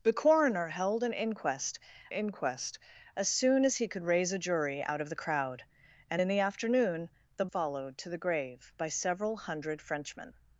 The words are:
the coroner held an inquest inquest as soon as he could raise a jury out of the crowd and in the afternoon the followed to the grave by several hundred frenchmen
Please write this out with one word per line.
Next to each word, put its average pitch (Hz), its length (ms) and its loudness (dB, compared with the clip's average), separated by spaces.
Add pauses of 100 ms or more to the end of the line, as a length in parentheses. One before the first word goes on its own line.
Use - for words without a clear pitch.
the 226 100 6
coroner 277 560 6
held 190 340 0
an 233 100 0
inquest 190 680 -2 (300)
inquest 185 680 -4 (380)
as 196 120 -2
soon 262 360 4
as 269 120 2
he 226 120 0
could 175 160 -6
raise 175 280 2
a 196 60 -2
jury 156 460 -2
out 151 160 -2
of 151 100 -4
the 156 60 -4
crowd 135 480 -2 (440)
and 170 140 0
in 185 80 4
the 202 120 2
afternoon 202 680 2 (300)
the 190 80 0
followed 143 520 -4
to - 100 -12
the 170 100 -6
grave 143 580 -2
by 160 120 -2
several 190 480 -2
hundred 156 440 -6
frenchmen - 540 -8 (240)